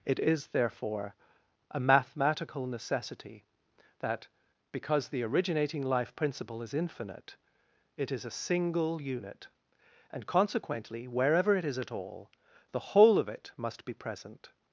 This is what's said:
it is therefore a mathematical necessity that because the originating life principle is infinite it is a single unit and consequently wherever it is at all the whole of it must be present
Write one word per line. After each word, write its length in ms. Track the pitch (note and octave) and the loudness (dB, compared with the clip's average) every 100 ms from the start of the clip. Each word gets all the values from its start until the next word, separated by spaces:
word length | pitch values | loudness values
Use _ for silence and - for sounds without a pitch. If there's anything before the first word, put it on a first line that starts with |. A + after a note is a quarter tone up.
it 140 | - C3+ | 0 2
is 280 | D3+ D#3+ - | 2 2 0
therefore 680 | C#3 A#2+ - A2+ G#2 G2+ - _ _ _ _ _ | 2 2 0 -4 -4 -6 -12 _ _ _ _ _
a 80 | C#3+ | 0
mathematical 840 | B2+ C3+ - D3+ C#3 D#3 E3 C#3+ B2+ | 6 6 6 0 0 0 -6 -6 -6
necessity 800 | A#2+ - C3 - A#2+ G#2 G#2+ _ _ _ _ _ _ | -6 -2 -4 -4 -12 -14 -18 _ _ _ _ _ _
that 280 | B2 A2+ - _ _ _ _ | -4 -4 -8 _ _ _ _
because 380 | C3 - D3+ - | -10 0 0 0
the 140 | C3 | -4
originating 600 | A2+ D3 F#3 D#3 D3 D3 | 0 0 2 0 0 -2
life 300 | C3+ B2+ A#2 | 0 0 0
principle 460 | - D3+ - A2 A#2 | -2 -4 -2 -8 -8
is 120 | A2+ | -4
infinite 600 | C#3+ E3+ - G2+ - - - _ _ _ _ _ - | -2 -4 -6 -10 -10 -16 -20 _ _ _ _ _ -6
it 140 | C3+ | -4
is 140 | C3 | -4
a 60 | A#2+ | -6
single 680 | - - F3 F3 E3+ D#3+ E3 | -10 -2 0 2 2 0 -2
unit 460 | C#3 B2 G2+ - - _ _ _ _ _ _ | -4 -6 -6 -14 -20 _ _ _ _ _ _
and 140 | - | -12
consequently 840 | G#2 F3 G#3 - - A#2 - A#2 B2 | 0 2 2 -2 -4 -8 -6 -10 -4
wherever 480 | A#2+ C3+ E3 F#3 | 2 4 4 4
it 100 | G3 | 2
is 140 | D#3+ B2+ | 0 -4
at 140 | B2 | -4
all 380 | A2 F#2 F#2 G2 _ _ - _ | -6 -6 -12 -16 _ _ -20 _
the 80 | B2+ | -8
whole 400 | - G3 A3 G3 | 2 8 8 8
of 80 | G#2 | 2
it 240 | A2+ - - | -6 -12 -6
must 280 | A#2 - | -6 -6
be 80 | - | -10
present 560 | A2+ A#2+ G#2 G#2+ A2 - _ _ | -8 -8 -8 -12 -18 -20 _ _